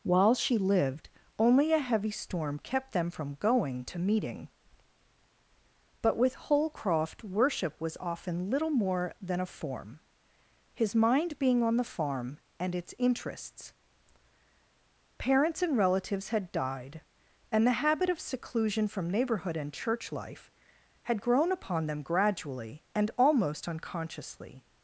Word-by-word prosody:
While 185 +5 +6
she 250 -1 +2
lived, 185 -8 +1 0.3
only 255 +8 +6
a 315 - +5
heavy 220 -6 0
storm 155 -8 -4
kept 265 - -3
them 175 -3 0
from 145 -4 -7
"going 145 - +1
to 175 - -7
meeting," 205 +5 -1 1.5
but 225 - +3
with 255 +2 +3
Holcroft 230 - 0
worship 205 - 0
was 160 0 -5
often 175 +1 -4
little 300 +5 +1
more 185 - 0
than 185 -1 -2
a - - -1
form, 135 - -9 0.7
his 225 -2 -1
mind 270 +8 +3
being 255 -3 +3
on 230 0 +3
the 245 - +2
farm 140 - -4 0.2
and 180 0 -3
its 175 -1 -5
interests. 250 -1 -2 1.4
Parents 295 +6 +2
and 325 -7 +2
relatives 195 0 +1
had 210 -6 -2
died, 135 +4 -4 0.5
and 220 +2 +5
the 250 +1 +2
habit 310 +5 +3
of 360 -3 0
seclusion 220 -4 -1
from 185 -4 -4
neighborhood 205 -6 0
and 145 -1 -6
church 230 +8 -3
life - - -9 0.5
had 235 -3 -1
grown 270 - +3
upon 170 - -2
them 150 -1 -4
gradually 150 - -1
and 210 +1 +2
almost 245 - +3
unconsciously. 165 0 -8
200 Hz, 135 wpm, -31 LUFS, 165-245 Hz, 1.5 s, While